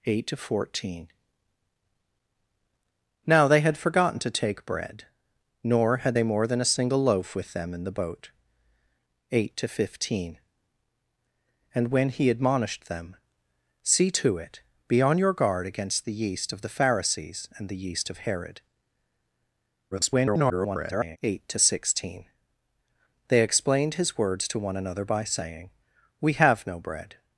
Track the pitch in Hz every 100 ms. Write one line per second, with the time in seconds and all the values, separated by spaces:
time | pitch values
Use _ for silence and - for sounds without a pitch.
0 | - 107 - 143 - 104 - - 98 85
1 | 82 _ _ _ _ _ _ _ _ _
2 | _ _ _ _ _ _ _ _ _ _
3 | _ _ - 160 139 151 156 151 - 180
4 | 180 - 123 - 110 101 - 87 - 107
5 | - _ _ _ _ _ 117 120 113 123
6 | - 120 113 107 113 123 127 - 123 135
7 | 135 98 90 95 - 87 85 87 90 101
8 | 87 - - _ _ _ _ _ _ _
9 | _ _ _ 120 104 - 117 - 98 -
10 | - 107 87 80 _ _ _ _ _ _
11 | _ _ _ _ _ _ _ 127 120 131
12 | 135 123 131 117 127 135 107 - - 85
13 | 85 95 _ _ _ _ _ _ - -
14 | 185 - 139 87 80 - _ _ _ 120
15 | 135 175 190 185 117 92 92 101 98 -
16 | - 107 107 92 - 101 107 - 135 110
17 | 87 - 76 82 - - 98 95 95 87
18 | - 90 - 90 85 - _ _ _ _
19 | _ _ _ _ _ _ _ _ _ 98
20 | - 127 127 104 139 90 101 92 80 98
21 | 82 80 113 95 - 98 - 98 - -
22 | 92 90 - _ _ _ _ _ _ _
23 | _ _ _ 123 110 - - 135 151 156
24 | 175 - 101 92 - 113 101 95 95 90
25 | 101 107 107 - 82 80 90 _ _ _
26 | _ _ 156 147 151 117 - 87 85 78
27 | - - _